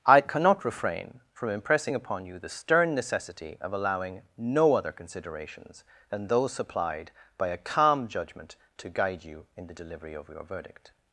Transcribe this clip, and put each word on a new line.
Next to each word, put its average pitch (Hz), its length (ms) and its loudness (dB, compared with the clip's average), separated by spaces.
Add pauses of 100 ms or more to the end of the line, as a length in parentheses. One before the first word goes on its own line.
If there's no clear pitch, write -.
"I 139 160 12
cannot 170 440 2
refrain 92 560 -4 (100)
from - 180 -6
impressing 143 440 0
upon 98 320 -6
you 90 140 -14
the 85 100 -14
stern 165 460 2
necessity 98 640 -6
of 95 100 -8
allowing 95 520 -4 (120)
no 135 380 4
other 85 180 0
considerations 82 920 -14 (260)
than 104 180 -6
those 120 260 2
supplied 82 580 -6 (260)
by 95 120 0
a 87 80 -2
calm 147 500 2
judgment 85 480 -8 (220)
to - 120 -12
guide 95 360 -2
you 78 200 -14 (120)
in 90 100 -12
the 85 60 -16
delivery 80 420 -12
of 73 140 -12
your 76 160 -14
verdict. - 480 -14 (200)